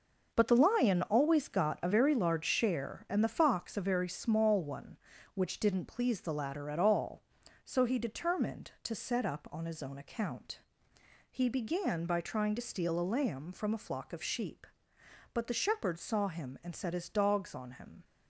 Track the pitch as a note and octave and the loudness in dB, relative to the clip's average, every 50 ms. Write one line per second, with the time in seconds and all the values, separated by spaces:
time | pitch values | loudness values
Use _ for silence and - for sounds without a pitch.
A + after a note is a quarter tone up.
0 | _ _ _ _ _ _ _ - A3 - A#3+ A#3+ C#4 G4 A#4 A4 C#4 G#3 F#3 F3+ | _ _ _ _ _ _ _ 2 6 6 8 8 8 6 6 4 4 4 4 2
1 | - - G3+ B3 D4 D4+ E4 D4+ - - - G3 D#3 D3+ D3 - - F3+ G3 A3 | 2 4 4 4 6 6 4 2 2 0 -2 0 0 0 -2 -2 -2 2 4 4
2 | C4 D4+ D4+ A#3+ F3+ E3+ E3 D#3+ D#3+ - - - A#3+ G#3 F3 C#3 C3+ - - - | 4 4 4 2 2 2 0 0 0 -2 0 2 2 0 0 -2 -4 -6 -10 -12
3 | - - G3+ G#3 G#3+ A3+ - - D#4+ C#4 G#3 F3 - - - G3+ F3 G3 F#3 F3+ | -8 -2 0 0 0 0 2 4 4 4 4 2 -2 -6 -6 -4 -2 0 0 0
4 | F3+ F3+ - - - A#3 G#3+ G#3+ A3 A3 G#3+ G3 D#3 C#3+ C3+ B2 - - - _ | 0 -2 -6 -4 -2 0 2 4 4 4 4 2 0 -2 -6 -8 -10 -14 -18 _
5 | _ - - - - - _ F#3+ F#3 - - - - G#3 F#3 F#3 - - - - | _ -20 -20 -20 -20 -10 _ -4 -2 -2 -2 0 0 0 0 0 -4 -6 -4 -2
6 | A#3+ B3 A3+ - - E3 D3+ D3 C#3+ C#3 C#3 C#3+ C#3+ D3 D3 D#3+ F#3 G#3+ G#3 D#3 | 0 0 0 -2 -4 -4 -2 -2 -4 -4 -6 -6 -6 -4 0 2 4 4 4 4
7 | A#2+ - - - _ _ _ _ _ - - - _ - - C4 B3+ A3 B3+ A#3+ | 0 -4 -8 -14 _ _ _ _ _ -20 -20 -20 _ -2 2 2 2 2 2 -2
8 | A3 G#3+ - - - E4+ F4+ F4+ A3+ C3+ - - C#3+ - - _ _ - A3+ - | -2 -4 -6 -4 -2 0 0 2 0 -2 -2 -8 -12 -16 -18 _ _ -8 -8 -8
9 | - - A#3+ B3 A3 F3 C#3 D3 - - - E3+ E3 E3 E3 - C#3+ C3 C#3 C#3 | -4 -2 -2 -2 0 -2 -4 -6 -8 -10 -8 -6 -6 -6 -6 -6 -8 -8 -8 -12
10 | C#3 - - - G#3+ E3 B2+ G#2+ - - - - _ _ _ _ _ _ _ - | -14 -10 -6 -4 -4 -4 -4 -8 -12 -16 -18 -18 _ _ _ _ _ _ _ -20
11 | _ - - - _ _ _ - B3+ B3 A3+ C4 A3+ A3 D#4 G4 G4+ C4 F3 D#3+ | _ -20 -20 -20 _ _ _ -2 -2 0 0 -2 -2 -2 -2 0 0 0 0 0
12 | E3+ E3 F3 F3 E3+ - - G#3+ G#3+ G#3+ G#3+ A#3 A#3 - - - E3 E3+ E3 E3+ | -2 0 -2 -2 -2 -2 -2 0 0 0 0 -2 -4 -6 -4 -2 -2 0 0 0
13 | F3 F#3 G#3+ C#4 D4 G#3 C#3+ C3 D3 F3 F3+ - - G#3 A3 G#3+ - - C3+ C3 | 0 0 0 0 0 0 -2 -4 -8 -10 -8 -6 -4 -4 -4 -6 -6 -6 -6 -6
14 | C3 _ - D#3 - - - - G#3+ D#3+ - _ - - _ _ _ _ _ _ | -6 _ -10 -8 -6 -6 -4 -4 -6 -6 -8 _ -20 -20 _ _ _ _ _ _
15 | - - - - - _ _ A#3+ A#3 - A#3+ - - G4+ A4 G#4 - F#3+ E3 E3 | -20 -20 -20 -20 -20 _ _ -4 -2 -2 -4 -2 0 0 0 0 0 -2 -2 -2
16 | - - A3+ G#3 G3+ F#3+ D#3+ E3 E3 D#3 C3+ - - F3 E3 - - F3 E3 F3+ | -4 -2 0 0 0 0 -2 -6 -8 -8 -10 -10 -10 -10 -8 -4 -4 -4 -4 -4
17 | E3+ - _ G#3 G3+ G3+ G#3 G3+ F#3 - - C3 B2+ B2 B2+ - - - - - | -6 -2 _ 2 2 2 2 0 -2 -6 -12 -12 -12 -12 -14 -14 -16 -16 -16 -20
18 | - _ _ _ _ | -20 _ _ _ _